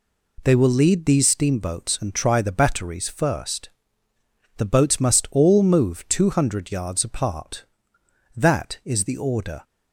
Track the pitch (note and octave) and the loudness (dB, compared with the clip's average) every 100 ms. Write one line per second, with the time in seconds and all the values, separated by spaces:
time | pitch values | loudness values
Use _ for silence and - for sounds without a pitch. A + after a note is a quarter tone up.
0 | _ _ _ - C3 B2+ C3 B2 D#3 F#3+ | _ _ _ -4 2 4 4 4 4 2
1 | D#3 C#3 C3+ - C#3+ B2+ F#2 E2+ - - | 2 2 2 0 0 -2 -4 -8 -8 -6
2 | G#2 - B2 A#2 G2+ F#2 C#3 - F2 E2+ | -6 -2 0 0 0 0 0 0 -8 -10
3 | - - D3 E2 A#1+ - - _ _ _ | -10 -6 -6 -4 -8 -12 -12 _ _ _
4 | _ _ _ _ _ - G#2 C3 C#3+ - | _ _ _ _ _ -8 0 2 2 0
5 | B2+ - - C#3 D#3+ G3+ F#3+ F3 G#2 E2+ | 2 0 0 2 4 6 4 4 2 -4
6 | - - G3 - C3+ G2+ F2+ F#2+ F2+ F#2 | -6 0 0 2 -2 -4 -6 -8 -6 -6
7 | A2+ - B2+ D#2+ - - _ _ _ _ | -6 -4 -4 -4 -14 -18 _ _ _ _
8 | _ _ _ A#2 D#3+ B2 - - - A2+ | _ _ _ 0 0 0 -4 -14 -6 -4
9 | G2 B2+ C#3 A#2+ F2+ D2 _ _ _ | -4 -4 -4 -4 -6 -12 _ _ _